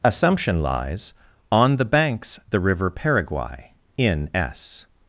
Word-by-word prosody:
Assumption 170 - +3
lies 70 +6 -4 0.4
on 125 +6 +5
the 130 -1 0
Banks 145 -2 +2
the 105 - +1
River 95 0 0
Paraguay, 80 -8 -3 0.2
in 85 - 0
S. - - -2
95 Hz, 120 wpm, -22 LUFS, 80-130 Hz, 0.4 s, on